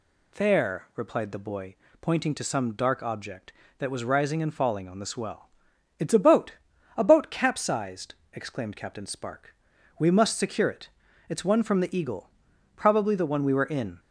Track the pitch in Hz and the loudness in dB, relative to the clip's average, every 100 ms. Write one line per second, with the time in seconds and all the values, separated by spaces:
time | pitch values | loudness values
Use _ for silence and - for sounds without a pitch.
0 | _ _ _ - 208 185 110 92 - - | _ _ _ -2 2 4 2 -4 -10 -10
1 | 117 120 104 101 104 101 95 - _ _ | -6 -4 -4 -8 -8 -8 -8 -16 _ _
2 | - 165 156 143 120 143 123 104 123 131 | -2 0 0 -4 -4 -2 -2 0 0 0
3 | 117 110 101 95 - _ - _ 135 131 | -4 -6 -8 -14 -18 _ -20 _ -6 -4
4 | 117 139 143 160 156 - 131 101 92 92 | 0 2 2 -2 -4 0 0 0 -8 -10
5 | 101 - 110 85 - _ _ _ _ _ | -10 -8 -8 -10 -18 _ _ _ _ _
6 | 160 220 294 269 - - _ _ _ - | 2 4 6 6 2 -20 _ _ _ -2
7 | 196 311 - - 262 - - 131 98 92 | 6 6 6 -2 -2 -2 -4 -4 -4 -12
8 | - - _ - - - 110 98 101 - | -18 -20 _ -14 -10 -8 -8 -8 -12 -10
9 | 101 - 104 80 - _ _ _ _ _ | -12 -10 -12 -12 -20 _ _ _ _ _
10 | 160 190 220 - - - 160 - - _ | 4 4 4 0 -4 0 -2 -2 -18 _
11 | _ _ _ 165 175 220 220 196 180 180 | _ _ _ -6 0 0 2 0 0 -4
12 | 143 95 _ _ _ _ _ - 214 214 | -4 -8 _ _ _ _ _ 2 4 4
13 | 208 202 156 147 139 135 135 147 107 90 | 2 0 0 2 2 2 0 -2 -4 -8
14 | _ | _